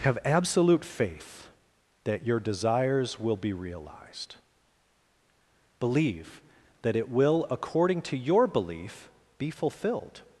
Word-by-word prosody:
Have 135 -4 +3
absolute 175 +2 +4
faith 85 - -6 0.6
that 105 +1 -3
your 115 0 +1
desires 115 +5 0
will 110 -1 -1
be 105 +1 -4
realized. 90 -5 -12 1.4
Believe 120 - -1 0.4
that 115 -1 0
it 115 +3 -1
will 145 +6 +4
according 170 +7 +1
to 160 -5 -4
your 165 - +4
belief 85 - -5 0.3
be 145 +3 -4
fulfilled. - - -4
125 Hz, 110 wpm, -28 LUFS, 105-160 Hz, 1.4 s, absolute